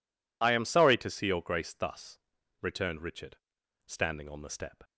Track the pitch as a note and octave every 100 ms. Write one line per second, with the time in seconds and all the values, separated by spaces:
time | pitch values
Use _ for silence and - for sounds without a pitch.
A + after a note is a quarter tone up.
0 | _ _ _ _ A#2 A#2 A2 E3+ D#3 A#2+
1 | G2 - G2+ F2+ - F2 D#2+ - F2 -
2 | - - _ _ _ _ F#2 - F#2 D#2
3 | E2 - F2+ - _ _ _ _ _ -
4 | E2+ D2+ D2 D2 D2 - - _ -